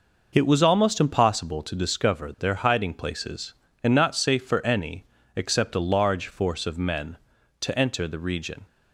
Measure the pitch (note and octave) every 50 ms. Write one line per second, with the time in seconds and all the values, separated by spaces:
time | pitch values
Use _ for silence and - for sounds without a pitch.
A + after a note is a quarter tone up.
0 | _ _ _ _ _ _ - D3+ C3 C3 D3 C#3+ E3+ E3 F3+ G3+ G#3+ G#3+ G#3+ -
1 | D#3 C#3 - - A#2 A2 G#2 - F2+ D#2+ D#2+ D2+ D2+ - F2+ F2+ F2+ F2 - -
2 | - A2 F#2 D2+ D2+ D2 C#2+ _ E2+ F#2+ G2 F#2 - B2 A#2+ A2+ G#2 F2 E2 -
3 | - D2+ D#2+ - - - - - - - _ _ _ _ _ _ - A#2+ B2 C#3
4 | D#3+ D#3+ - - - D3 C3+ B2+ - - A#2+ - - A#2 B2 G#2+ E2 D#2 E2 F#2
5 | - _ _ _ _ _ _ - F#2+ - - A#2+ A2 - - F#2+ F2 F2+ F#2+ G2
6 | G#2 G2+ F#2+ F2+ - - - - G2 F2+ E2 - - F2+ D#2+ E2+ F2+ F2+ E2 D2+
7 | D2+ D#2 E2 _ _ _ _ _ _ _ _ _ - - - B2+ C3+ B2+ - -
8 | F2 D#2+ D#2+ D#2+ E2+ F2+ F2+ E2+ D#2+ - - - - _ _ _ _ _